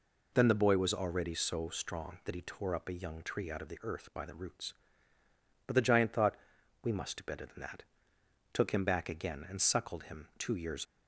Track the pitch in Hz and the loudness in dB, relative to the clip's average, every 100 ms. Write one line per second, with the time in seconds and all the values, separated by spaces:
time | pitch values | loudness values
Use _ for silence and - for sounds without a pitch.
0 | _ _ _ 139 123 104 101 95 92 95 | _ _ _ 6 6 8 6 6 4 0
1 | 90 87 82 82 - 82 82 - - 85 | 0 0 -2 -2 -2 -2 -4 -6 -6 -6
2 | 80 92 - 90 - - 98 85 - 90 | -8 -8 -8 -8 -10 -6 -2 -2 -4 -6
3 | 87 82 - - 87 78 73 82 110 - | -6 -6 -6 -6 -6 -6 -8 -8 -6 -8
4 | - - 78 78 90 - - - _ _ | -8 -8 -8 -8 -10 -8 -12 -12 _ _
5 | _ _ _ _ _ _ - 117 117 117 | _ _ _ _ _ _ 0 2 6 6
6 | 113 - 107 - _ _ _ _ 120 101 | 4 4 2 2 _ _ _ _ -4 -2
7 | - - - 76 73 - 69 - - _ | -4 -8 -8 -8 -8 -12 -12 -12 -18 _
8 | _ _ _ _ _ - 113 104 95 90 | _ _ _ _ _ 0 2 2 2 0
9 | - 80 90 73 85 95 - 120 - 82 | -2 -6 -6 -6 -8 0 2 2 -2 -10
10 | - 78 73 _ - 92 80 69 - _ | -8 -12 -14 _ -4 -2 -2 -6 -8 _